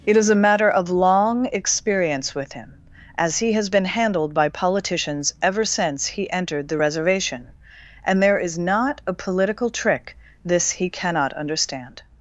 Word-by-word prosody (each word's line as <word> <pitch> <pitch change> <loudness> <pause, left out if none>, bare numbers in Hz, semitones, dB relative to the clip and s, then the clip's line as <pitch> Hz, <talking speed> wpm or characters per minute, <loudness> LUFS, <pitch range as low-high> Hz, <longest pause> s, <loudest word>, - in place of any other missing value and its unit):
It 210 +1 +4
is 220 -1 +5
a - - +5
matter 210 +1 +5
of 190 -3 +2
long 195 +7 +3
experience 180 -8 0
with 140 -1 -8
him, - - -16 0.5
as 165 -1 +1
he 230 -1 +1
has 215 -2 0
been 200 -1 +2
handled 185 -7 -1
by 155 -2 +3
politicians 175 -5 -1
ever 205 +5 +1
since 155 -7 0
he 200 -2 -5
entered 160 -6 -4
the 155 - -2
reservation, 155 -3 -1 0.6
and 190 0 +2
there 200 0 +5
is 170 -1 -5
not 225 +11 0
a 185 - -3
political 195 +6 -2
trick - - -2 0.3
this 175 0 +2
he 180 -1 -4
cannot 160 -8 -2
understand. 150 -4 -4
185 Hz, 160 wpm, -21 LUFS, 155-205 Hz, 0.6 s, is